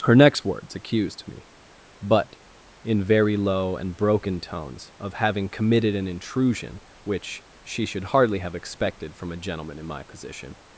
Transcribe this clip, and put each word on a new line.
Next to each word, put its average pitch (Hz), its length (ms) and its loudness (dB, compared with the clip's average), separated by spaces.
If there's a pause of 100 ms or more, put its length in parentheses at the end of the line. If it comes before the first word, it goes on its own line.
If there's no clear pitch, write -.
Her 117 120 8
next 143 280 8
words - 300 -6
accused 98 540 -4
me - 200 -16 (560)
but 101 340 2 (460)
in 107 200 0
very 107 340 4
low 95 400 0
and 90 180 -6
broken 104 460 0
tones 76 580 -12
of 98 160 -8
having 101 340 -2
committed 110 460 2
an 98 120 -4
intrusion 101 720 -4 (220)
which - 400 -8 (220)
she - 200 -4
should 95 200 -6
hardly 110 340 2
have 87 160 -6
expected 85 600 -8
from 87 160 -10
a 85 40 -10
gentleman 80 440 -10
in 80 60 -12
my 71 180 -10
position. - 540 -16 (200)